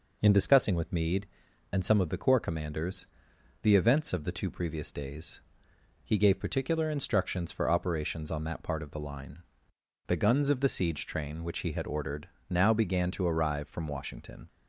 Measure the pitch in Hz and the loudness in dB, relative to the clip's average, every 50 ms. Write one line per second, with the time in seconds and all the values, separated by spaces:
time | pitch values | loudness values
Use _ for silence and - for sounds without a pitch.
0 | _ _ _ _ - 104 98 101 - - 139 131 - - 90 85 82 - 92 82 | _ _ _ _ 4 6 6 6 6 6 6 4 6 4 0 0 0 0 0 0
1 | 82 80 90 98 - _ _ _ _ _ _ _ _ _ - 95 90 - 110 101 | 0 2 0 -2 -2 _ _ _ _ _ _ _ _ _ -2 -2 4 4 4 4
2 | 92 76 - 87 - 135 131 120 - - 82 80 78 76 73 78 80 90 - - | 4 0 -2 -2 2 2 2 2 2 -2 -4 -4 -4 -4 -4 -4 -4 -2 -4 -4
3 | - _ _ - _ _ _ _ _ - _ _ - 107 101 95 85 110 135 156 | -6 _ _ -20 _ _ _ _ _ -20 _ _ 2 4 4 6 6 4 2 2
4 | - - - 85 76 90 - - - 90 - - 90 82 78 78 71 - - 73 | 0 -2 -4 -2 -4 -4 -4 -4 -4 -4 -2 -4 -4 -4 -2 -4 -6 -6 -6 -6
5 | 71 67 71 78 - - - - _ _ _ _ _ _ _ _ _ _ _ _ | -6 -6 -6 -8 -8 -8 -10 -10 _ _ _ _ _ _ _ _ _ _ _ _
6 | _ - 110 95 104 101 95 - - 90 - 135 135 - 165 160 160 156 151 143 | _ -2 0 4 4 4 4 2 -2 -2 -2 -4 -2 -2 -2 -2 0 -2 -2 -4
7 | - - - 98 - - - 95 85 82 - - 78 65 85 85 - 92 85 78 | -2 0 0 0 0 0 -4 -4 -4 -4 -4 -2 0 2 2 2 2 0 -2 -2
8 | 76 - - 80 78 78 82 78 80 80 82 - - - 82 78 78 73 - 80 | -2 -4 -4 -6 -4 -4 -4 -4 -2 -4 -6 -6 -4 -6 -4 -4 -6 -6 -6 -6
9 | 73 71 71 69 69 71 76 82 - _ _ _ _ _ _ _ _ _ _ _ | -6 -6 -8 -8 -10 -12 -14 -16 -18 _ _ _ _ _ _ _ _ _ _ _
10 | _ - 92 80 92 104 127 143 143 139 143 127 135 131 - - 95 85 78 - | _ -4 -2 2 2 2 4 4 2 2 0 2 2 0 2 2 0 0 0 -4
11 | - - - 78 73 71 76 82 82 85 - - - 85 76 85 - - 71 76 | -8 -6 -4 -4 -4 -4 -6 -6 -6 -4 -6 -4 -4 -4 -4 -4 -4 -2 -4 -4
12 | 73 76 73 76 73 - _ _ _ _ 90 87 95 107 113 107 110 85 95 90 | -4 -4 -6 -6 -8 -14 _ _ _ _ 0 2 4 4 4 2 0 0 0 0
13 | 90 90 - - 92 87 82 80 80 76 73 73 73 - - 90 82 76 71 67 | 0 -2 -2 0 0 0 2 2 0 0 0 -4 -6 -8 -6 -6 -6 -4 -6 -6
14 | 67 - - 58 - - 55 50 - - _ _ _ | -8 -10 -12 -12 -12 -14 -14 -14 -16 -18 _ _ _